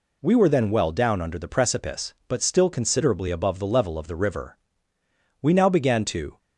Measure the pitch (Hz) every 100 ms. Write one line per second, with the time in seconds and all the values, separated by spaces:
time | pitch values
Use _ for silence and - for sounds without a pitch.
0 | _ _ 143 247 185 139 107 107 82 82
1 | 120 101 82 85 82 - 123 - 73 67
2 | - _ _ 123 - 185 185 143 113 -
3 | 147 92 90 85 101 90 101 123 95 80
4 | 80 82 101 78 64 _ _ _ _ _
5 | _ _ _ _ 139 185 190 180 131 117
6 | 104 87 73 - _